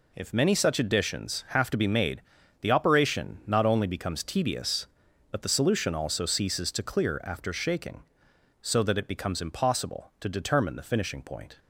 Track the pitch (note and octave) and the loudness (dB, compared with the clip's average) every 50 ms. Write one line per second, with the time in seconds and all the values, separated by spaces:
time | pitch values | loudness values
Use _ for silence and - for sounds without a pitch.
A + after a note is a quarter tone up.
0 | _ _ _ - F#2 - - A2+ C#3 F#3 G3+ - - E3 - - B2+ G2 A2+ G#2 | _ _ _ -10 -8 -2 2 2 4 4 4 4 2 2 2 2 0 4 4 2
1 | F#2 - - B1 G#1+ - - - - - - C3+ B2+ - - G#2+ G#2+ G2 G#2 A#2 | 2 2 -6 -8 -8 -8 -8 -10 -10 -2 0 0 0 0 2 0 2 2 4 2
2 | G2+ D2 C2 - _ _ _ _ _ _ _ _ - G#2 B2 D3 - E3+ D3+ D3 | 2 0 -2 -6 _ _ _ _ _ _ _ _ 2 2 2 4 6 6 6 6
3 | D3 - - - C2 G1+ - F2 - G#2+ G#2 A2 A2 A2 A2+ A2+ G#2 F#2 F#2 F2+ | 6 4 0 -4 -6 -8 -12 -14 -2 2 4 4 6 6 4 4 2 0 -2 -4
4 | - F#2 E2 D2+ - - - G3 F3 A2 C#2+ A#1+ B1 - - - - _ _ _ | -4 -6 -6 -6 -8 -4 -2 -2 0 0 -2 -4 -4 -4 -4 -4 -6 _ _ _
5 | _ _ _ _ _ _ - - - - - - C#3 F3 G#3+ - - - E2+ D#2 | _ _ _ _ _ _ -10 -6 -2 0 0 2 4 4 2 2 0 -2 -2 -2
6 | D#2 D#2 - - F2 E2+ - - G2+ F#2+ - - F2 - - - G2 - - G3+ | -2 -2 -2 -2 -2 -2 0 0 0 -2 -2 -2 -4 -4 -4 -6 -6 -2 -2 0
7 | F3 G#2 D2+ - - - E2+ - - F#2 F2 - - E3 F3 E3 - - - - | 0 0 -2 -4 -6 -8 -8 -6 -6 -6 -6 -4 -2 -2 -2 -2 -4 -10 -14 -14
8 | - _ _ _ _ _ _ _ _ _ _ _ - - - A#2 G#2+ G2+ G2 G2+ | -20 _ _ _ _ _ _ _ _ _ _ _ -6 0 2 2 2 4 0 0
9 | G2 - F#2+ - - G2+ F#2 - F2 D#2+ - - C3 B2+ B2 - - - - - | -2 -4 -8 -4 -2 -4 -4 -2 -6 -8 -4 0 0 2 2 0 -4 -6 -8 -12
10 | - - _ _ - G2+ F2 G2 F2 - C#3+ C#3+ A2 D#2+ A#1+ C2 D2+ - A#2+ A2 | -14 -16 _ _ -6 -4 -4 -4 -2 0 2 2 2 0 -4 -8 -4 -2 0 0
11 | F#2 - - C2+ - - - G#1+ G1+ - - - _ | 0 -2 -6 -10 -10 -10 -12 -12 -12 -16 -20 -20 _